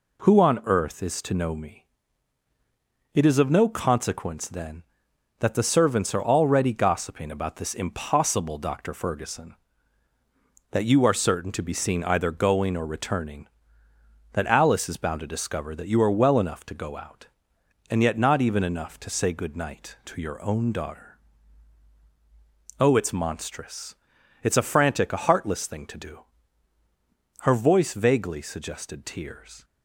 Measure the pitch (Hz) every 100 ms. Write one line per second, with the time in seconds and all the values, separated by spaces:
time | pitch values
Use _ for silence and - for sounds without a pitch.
0 | _ _ - 208 170 117 - 92 78 -
1 | 90 - - 92 82 78 78 - _ _
2 | _ _ _ _ _ _ _ _ _ _
3 | _ 147 151 135 135 175 226 - - 123
4 | - - 92 78 - 90 80 80 _ _
5 | _ _ _ _ 113 - - 165 160 120
6 | 95 101 110 143 151 135 131 110 98 85
7 | - - 78 76 80 - - - 87 -
8 | - 147 160 104 80 76 87 71 - 76
9 | 92 76 69 - 82 - _ _ _ _
10 | _ _ _ _ _ _ _ 104 110 135
11 | 120 98 - 87 90 - 85 - - 87
12 | 85 90 85 82 98 98 95 87 80 78
13 | - 92 76 71 - _ _ _ _ _
14 | _ _ _ - 98 120 156 98 - 82
15 | 87 78 73 78 - 82 76 78 92 113
16 | 110 104 131 135 87 76 - 73 78 71
17 | - _ - _ _ _ _ _ _ 113
18 | 117 110 127 147 120 104 90 85 78 -
19 | - - 95 85 87 82 78 71 - -
20 | - - 78 71 101 107 117 92 73 71
21 | - _ _ _ _ - _ _ _ _
22 | _ _ _ - _ _ - _ 143 123
23 | - 92 82 80 - - - - - -
24 | _ _ _ _ 117 - - 151 143 -
25 | 101 95 - 175 107 90 - 80 69 -
26 | 76 78 _ _ _ _ _ _ _ _
27 | _ _ _ - - 120 123 190 160 104
28 | 117 131 90 76 - - 78 - - 73
29 | - - 80 - - - _ _